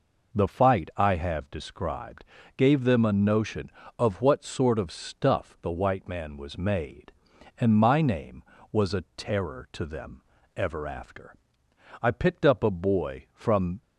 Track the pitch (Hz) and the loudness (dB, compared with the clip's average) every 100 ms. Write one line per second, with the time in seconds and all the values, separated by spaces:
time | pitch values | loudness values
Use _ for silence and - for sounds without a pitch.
0 | _ _ _ 104 98 - 127 113 76 - | _ _ _ -2 -2 4 4 4 -2 0
1 | 101 90 87 78 69 80 - - 85 65 | 0 0 -2 -4 -8 -14 -14 -8 -6 -6
2 | 57 - - - - - 131 143 123 123 | -12 -18 -20 -20 -20 2 4 4 4 4
3 | 110 101 101 107 107 - 71 - - - | 4 4 4 2 0 -8 -12 -18 -20 -2
4 | 120 92 127 147 - - 127 110 90 - | -2 2 2 2 -4 0 2 2 -4 -8
5 | - - 135 120 - _ - 85 98 95 | -14 -2 0 0 -4 _ -8 -2 -2 -2
6 | - 90 78 71 71 87 92 98 71 - | -6 -8 -8 -12 -12 -6 -2 -2 -4 -14
7 | - _ _ _ - - 117 107 110 147 | -20 _ _ _ -20 -2 4 6 4 4
8 | 151 82 64 64 _ - - 107 98 95 | 0 -2 -8 -18 _ -20 -4 -2 0 -2
9 | - - - 101 85 64 - - 80 73 | -6 -16 -6 -4 -4 -10 -16 -10 -10 -10
10 | 62 65 _ _ _ - 95 80 73 65 | -14 -20 _ _ _ -6 -6 -4 -8 -10
11 | - - - _ _ _ _ _ - - | -14 -20 -20 _ _ _ _ _ -20 -4
12 | 117 - 180 - 151 127 110 87 98 98 | -2 0 -2 2 2 4 0 0 0 0
13 | 71 67 _ _ - 104 90 92 _ | -2 -10 _ _ 0 2 0 -6 _